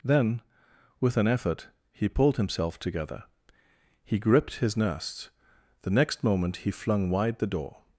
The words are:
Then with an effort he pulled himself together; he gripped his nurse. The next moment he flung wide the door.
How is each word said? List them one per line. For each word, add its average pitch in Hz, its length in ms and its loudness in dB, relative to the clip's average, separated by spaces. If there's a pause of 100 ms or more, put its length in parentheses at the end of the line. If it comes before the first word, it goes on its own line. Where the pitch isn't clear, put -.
Then 123 380 2 (580)
with 123 180 2
an 107 100 4
effort 113 400 -2 (240)
he 104 180 -2
pulled 135 280 4
himself 87 420 -2
together; 82 460 -6 (800)
he 107 160 -2
gripped 113 360 2
his 107 200 -2
nurse. 104 540 -4 (540)
The - 60 -4
next 120 340 0
moment 90 340 0
he - 140 -4
flung 101 380 -2
wide 107 300 0
the 113 80 -2
door. 87 380 -6 (160)